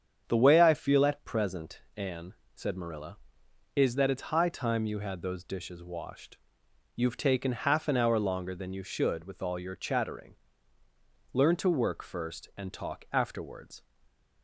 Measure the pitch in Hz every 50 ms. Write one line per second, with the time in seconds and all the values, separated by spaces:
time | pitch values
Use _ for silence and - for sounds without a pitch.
0 | _ _ _ _ _ _ 117 113 120 139 151 170 170 165 156 - - 139 139 139
1 | 139 143 147 - _ - - 113 107 92 90 85 80 80 - - - _ _ 107
2 | 98 95 87 82 82 92 107 _ _ _ _ - - 107 92 92 87 85 82 76
3 | 76 82 101 - - - _ _ - - - - _ _ _ 143 139 127 120 135
4 | 135 135 135 - - - 156 160 175 175 - - 127 117 113 113 110 107 107 101
5 | 101 101 95 90 90 92 92 90 - - 95 92 - - 90 87 87 87 87 85
6 | 80 82 85 - - - - _ _ _ _ _ _ _ _ _ _ _ _ -
7 | 123 123 - - - 135 131 127 - 131 120 - - 139 147 156 - - 135 123
8 | 120 117 117 110 104 98 92 92 90 90 92 90 95 92 95 95 95 - - -
9 | 143 117 85 82 82 92 95 - 95 90 90 90 90 92 92 _ - - 139 123
10 | 117 - 73 - - - - _ _ _ _ _ _ _ _ _ - _ _ _
11 | _ _ _ _ _ _ - 123 139 160 175 175 - 185 170 139 120 95 85 -
12 | - - - 90 82 82 - - - - _ - 98 95 - - 95 80 - -
13 | - - - 131 123 - - 98 82 71 58 55 - - - - _ _ _ _
14 | _ _ _ _ _ _ _ _